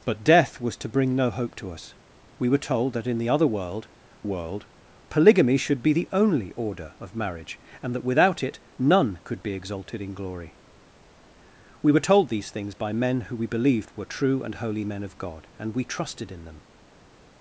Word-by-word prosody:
But 110 -3 -4
death 160 -2 +6
was 120 -4 -4
to - - -8
bring 130 +1 +1
no 130 -2 +2
hope 120 -1 -5
to 95 - -10
us: 85 -2 -14 0.4
we 125 - +1
were 140 - +5
told 130 -3 -1
that 115 -1 -4
in 120 -2 -1
the 115 +1 -2
other 150 +5 +4
world 105 - -4 0.3
world 95 0 -7 0.4
Polygamy 155 - +7
should 135 -1 -1
be 155 -1 +4
the 170 - -1
only 185 - +2
order 100 -9 -7
of - - -14
marriage, 90 -8 -7 0.2
and 125 -1 -4
that 125 - -5
without 150 +8 +4
it 130 - -5 0.2
none 130 - +4
could - - -8
be 105 - -5
exalted 95 +3 -8
in 100 0 -8
glory. 90 -4 -10 1.3
We 150 - +6
were 155 - +5
told 195 +4 +5
these 105 -3 -4
things 100 -2 -8
by 105 +2 -5
men 125 +2 0
Who 105 +4 -9
we 115 0 -3
believed 115 -1 0
were 100 -3 -9
true 135 -1 -1
and 110 - -8
holy 110 -1 -5
men 100 -1 -6
of 100 -1 -13
God; 80 -4 -11
and 110 +3 -7
we 130 - -1
trusted 115 -3 -7
in 85 -3 -15
them. 80 -2 -19
115 Hz, 200 wpm, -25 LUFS, 100-130 Hz, 1.3 s, Polygamy